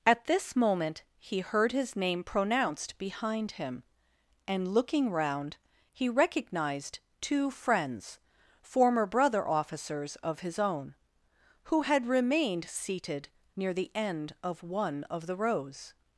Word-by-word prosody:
At 235 +1 +6
this 350 0 +1
moment 185 -10 +2 0.2
he 195 -4 -3
heard 215 +5 +3
his 265 -1 -1
name 180 -2 0
pronounced 210 - 0
behind 215 +2 -3
him, 125 -1 -7 0.6
and 190 -1 -1
looking 245 - +2
round, 145 -2 -1 0.4
he 255 -2 0
recognized 185 - +1 0.2
two 280 -2 +1
friends, 175 - -1 0.4
former 245 -4 +5
brother 230 0 +3
officers 150 -1 -2
of 160 -2 -4
his 175 -2 -6
own, 185 -10 -1 0.7
who 320 -1 +3
had 280 -4 +3
remained 255 - +3
seated 165 -7 -5 0.3
near 190 -1 -1
the 185 0 -3
end 170 -8 -3
of 180 -1 -5
one 175 -5 -3
of 170 0 -7
the 185 - -3
rows. 180 - -2
195 Hz, 130 wpm, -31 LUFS, 160-245 Hz, 0.7 s, At